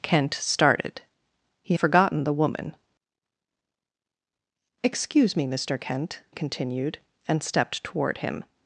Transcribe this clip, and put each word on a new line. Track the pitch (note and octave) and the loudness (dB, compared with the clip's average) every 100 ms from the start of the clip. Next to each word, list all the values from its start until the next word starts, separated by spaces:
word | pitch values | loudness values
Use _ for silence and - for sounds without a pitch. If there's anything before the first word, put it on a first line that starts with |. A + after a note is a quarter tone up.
Kent | - D#3+ C#3 | 2 2 2
started; | - - - D3 - - - _ _ _ _ _ _ | -4 -4 4 4 4 -2 -12 _ _ _ _ _ _
he | - E3+ | -2 0
forgotten | D#3+ F3 F#3+ D3+ | 4 4 4 0
the | D3 | -2
woman. | D3 D3+ - - - _ _ _ _ _ _ _ _ _ _ _ _ _ _ _ _ _ _ _ _ | 0 0 0 -8 -12 _ _ _ _ _ _ _ _ _ _ _ _ _ _ _ _ _ _ _ _
"Excuse | B3+ - - D4+ A3 E3+ | -4 -4 0 4 4 2
me, | C3+ | -2
Mister | C3 - C3+ | -4 -4 -6
Kent," | - C3 D#3+ - _ | -4 -4 -4 -10 _
continued, | - D3 - B2+ B2+ C#3 - _ _ - | -8 -6 -4 -4 -2 -4 -6 _ _ -2
and | D#3+ | -2
stepped | - D#3+ A#2+ - | 0 -2 -2 -4
toward | - D#3+ C#3 - | -8 -4 -2 -2
him. | - - - _ | -6 -8 -12 _